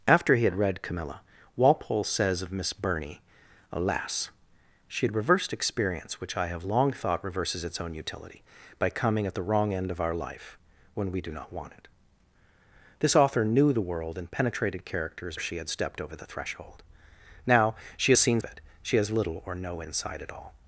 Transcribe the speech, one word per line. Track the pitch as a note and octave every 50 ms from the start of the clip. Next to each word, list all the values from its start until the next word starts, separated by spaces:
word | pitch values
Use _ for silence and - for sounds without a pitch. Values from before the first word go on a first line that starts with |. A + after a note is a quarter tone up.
| -
After | - D3 F3 - - C3+
he | A#2 A#2
had | G2 F2
read | G2 G#2 G2 F#2 -
Camilla, | - - F2+ E2+ D#2+ C#2+ C#2 - - _ - - - - _
Walpole | - B2 C3+ D#3 - - - B2 G#2+ G2
says | - - - G#2+ F#2+ F#2 F2+
of | F#2+ F2
Miss | F#2+ F#2+ F2+ - -
Burney: | - G2+ F#2+ F2 D#2 D2 D2 - - _ _ - - - - - - - _
"Alas! | - E2+ F2 G2 - - - - - - - - - _ - _ - - _ _ _ _ _
She | _ - - -
had | A2 G#2+
reversed | A2 G#2+ C3+ F3+ F#3+ - - -
experience | - - - - - G#2+ F#2+ F2 D#2 - - - -
which | F#2 - -
I | G2 F2+
have | F2 F2 E2 F2
long | F#2+ G#2 A#2+ C#3 C#3+
thought | B2 - - G2 F2 - -
reverses | G2 F2 F#2+ E2+ - - F2+ E2
its | E2+ - -
own | F2+ E2+ D#2+
utility | D#2 C#2 - - - - F2+ - - - - - - - - - _
by | G2 F#2
coming | - - - A#2 G#2+ G#2+ G2+
at | F#2+ -
the | G#2 F2
wrong | F#2 G#2+ G#2+ G#2+ G#2 G2
end | F#2 F#2+ F2+
of | F2 E2+
our | E2+ E2+ E2
life | E2+ D2 - C2 - - - - _ _ _ - - - - _
when | A2 G2+ F#2+
we | F2+ F#2
do | - E2+
not | D#2 D2+ C2+ - F2+
want | F2 C#2+ - -
it. | - - - _ _ _ _ _ _ _ _ _ _ _ _ _ _ _ _ - - - - - _
This | - D3 -
author | D#3+ C#3 C#3 - B2 A2
knew | G#2+ A2+ C3+ D3 D3 C3
the | A#2
world | F#2+ F2 F2 E2 E2 E2 E2
and | F2+ F2 -
penetrated | - - C3 A#2+ - - A#2 G2+ F2+ F2+ -
characters | - - F2 D#2+ D#2 - - F2+ F2+ D#2+ -
she | - - F2
had | E2 D#2+ -
stepped | - - - D2+ - -
over | E2 D2+ D#2+
the | - -
threshold; | - - - C2+ - - - D#2+ D#2 - - - - - - - - - - - - - - -
now | B2+ B2 A#2 A2 A2 A2 - - - - -
she | - -
has | B2+ -
seen | - B2+ A#2 A2+
of | -
it | - - - - - - -
she | - - -
has | A2 G#2 G2+
little | A2 A2+ G#2 E2+ D#2+ F2+ -
or | F#2+ F2+
no | F2+ F#2 F2+ F2 E2+
insight | E2 D#2 D2+ - - - - -
at | - -
all." | - - - - - - -